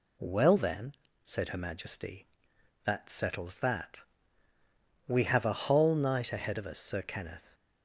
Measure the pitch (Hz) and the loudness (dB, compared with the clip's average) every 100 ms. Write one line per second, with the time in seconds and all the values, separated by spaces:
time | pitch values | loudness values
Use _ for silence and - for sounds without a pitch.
0 | _ _ 90 95 143 196 92 85 127 - | _ _ -2 4 6 6 2 -4 -10 -14
1 | _ _ - - 92 92 87 85 - - | _ _ -6 -4 -4 -4 -6 -8 -10 -8
2 | 95 95 _ _ _ _ _ _ - 101 | -10 -10 _ _ _ _ _ _ -2 -2
3 | - - 95 - 90 - 131 101 - - | -4 -2 -2 -4 -8 -2 0 0 -6 -16
4 | - _ _ _ _ _ _ _ _ _ | -20 _ _ _ _ _ _ _ _ _
5 | - 127 110 127 110 104 - 143 160 156 | 0 2 4 4 2 -2 4 6 6 4
6 | 139 131 117 101 - 104 92 76 - 101 | 2 0 -2 -4 -4 -4 -6 -6 -4 -4
7 | - 104 85 82 - - _ _ | -4 -8 -8 -12 -18 -20 _ _